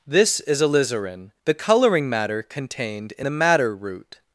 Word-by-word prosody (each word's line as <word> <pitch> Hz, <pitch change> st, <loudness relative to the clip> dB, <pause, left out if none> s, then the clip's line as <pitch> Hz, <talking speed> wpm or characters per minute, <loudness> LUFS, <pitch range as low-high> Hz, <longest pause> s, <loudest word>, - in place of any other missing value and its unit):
This 200 Hz, +8 st, +4 dB
is 150 Hz, +1 st, -1 dB
alizarin, 110 Hz, -11 st, -1 dB, 0.2 s
the 155 Hz, -, +2 dB
coloring 205 Hz, -, +3 dB
matter 110 Hz, -2 st, -3 dB
contained 110 Hz, -4 st, -9 dB
in 135 Hz, -, -5 dB
the 140 Hz, -, -3 dB
madder 160 Hz, -6 st, +2 dB
root. 95 Hz, -2 st, -13 dB
135 Hz, 150 wpm, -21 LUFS, 105-155 Hz, 0.2 s, This